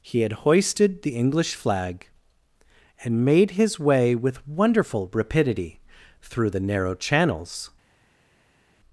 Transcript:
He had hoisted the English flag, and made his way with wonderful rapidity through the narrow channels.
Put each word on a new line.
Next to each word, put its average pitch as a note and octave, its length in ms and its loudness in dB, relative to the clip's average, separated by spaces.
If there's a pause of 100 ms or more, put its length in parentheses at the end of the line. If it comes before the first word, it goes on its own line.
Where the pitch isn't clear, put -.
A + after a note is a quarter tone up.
He - 200 -2
had G#2+ 120 -2
hoisted F#3+ 680 2
the C3+ 120 -4
English C3+ 400 0
flag, F#2 520 -4 (960)
and A#2+ 220 0
made E3+ 260 4
his G3+ 280 0
way C3 360 2
with B2+ 320 -4
wonderful D3+ 680 0
rapidity A2+ 680 -2 (420)
through A2+ 280 -2
the G2 100 -4
narrow F#2+ 360 -2
channels. C3 760 -4 (1200)